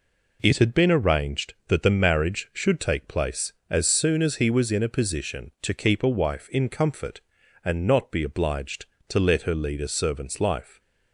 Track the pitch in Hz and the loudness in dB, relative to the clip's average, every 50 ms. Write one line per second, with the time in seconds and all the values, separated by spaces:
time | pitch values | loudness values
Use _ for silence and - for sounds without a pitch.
0 | _ _ _ _ _ _ _ _ - 104 - - 117 117 - 156 175 180 170 147 | _ _ _ _ _ _ _ _ 2 2 4 4 2 2 4 2 4 4 4 4
1 | 101 87 78 76 71 71 71 - - - - _ _ - 95 82 - 113 101 98 | 4 4 2 2 2 -2 -4 -6 -8 -10 -14 _ _ 0 0 2 4 2 4 4
2 | 95 87 82 76 78 87 101 - - _ _ - - 196 185 - - - 73 71 | 4 4 4 4 2 0 -2 -6 -12 _ _ -2 0 0 0 0 0 -2 -2 -4
3 | _ - - 87 71 64 64 - - - _ _ _ _ - 90 90 - - - | _ -6 -4 -2 -2 -2 -4 -8 -10 -10 _ _ _ _ -2 0 0 2 0 0
4 | - 160 160 160 160 151 - - 123 113 117 127 123 113 110 101 113 117 - - | 2 0 2 2 0 -2 0 0 0 2 2 2 2 2 0 -2 -2 -2 0 -2
5 | 117 95 87 71 - - - 69 62 - _ _ - - 98 - - 110 104 - | -2 -2 -2 -6 -6 -8 -12 -12 -14 -16 _ _ -6 -6 -6 0 2 0 2 2
6 | - 131 127 98 82 73 71 71 - - - 135 131 120 - - 160 156 139 - | 2 0 0 0 0 -2 -2 -6 -10 -4 -2 -2 -2 -2 -2 -2 -2 -2 -2 -4
7 | - 60 - - _ _ _ _ _ _ _ _ _ 90 85 85 87 101 135 127 | -10 -10 -10 -14 _ _ _ _ _ _ _ _ _ -4 -2 -2 2 2 2 2
8 | - _ - 85 76 71 - - 82 76 73 69 67 - - - - _ _ _ | 0 _ -4 -4 -4 -2 -2 -2 -2 -2 -2 -4 -8 -10 -12 -14 -14 _ _ _
9 | _ _ - 101 92 90 85 76 - 92 82 78 76 73 73 71 73 73 - - | _ _ 0 2 4 4 2 2 0 -2 -4 -2 -4 -4 -4 -6 -6 -6 -4 -4
10 | 85 80 71 69 67 65 - - 104 101 80 60 - - - _ _ _ _ _ | -2 -4 -4 -4 -8 -12 -6 -4 -2 -2 -2 -4 -8 -14 -20 _ _ _ _ _
11 | _ _ | _ _